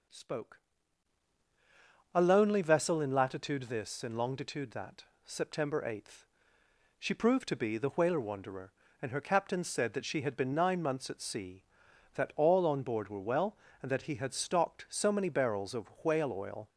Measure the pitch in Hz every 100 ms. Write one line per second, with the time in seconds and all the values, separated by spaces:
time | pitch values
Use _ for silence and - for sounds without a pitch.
0 | _ - - 135 - - _ _ _ _
1 | _ _ _ _ _ _ _ _ - _
2 | _ 175 175 196 214 208 156 156 - 165
3 | 143 135 131 151 - 139 120 117 101 -
4 | 123 113 123 131 - 151 131 104 95 -
5 | - _ - - 160 - 147 151 - 104
6 | - - _ _ _ _ _ _ _ _
7 | - 196 226 262 - 143 113 110 139 -
8 | 170 165 107 101 98 95 95 _ _ _
9 | 135 135 - 196 - 185 170 - 117 131
10 | 120 160 131 - 131 147 180 185 151 127
11 | - - - 117 92 92 _ _ - -
12 | _ - 131 - 156 190 175 139 131 113
13 | 101 101 95 135 196 - - - 131 131
14 | - 127 131 - - 180 160 - - -
15 | 208 208 185 139 127 101 98 123 101 -
16 | 160 156 143 95 98 104 113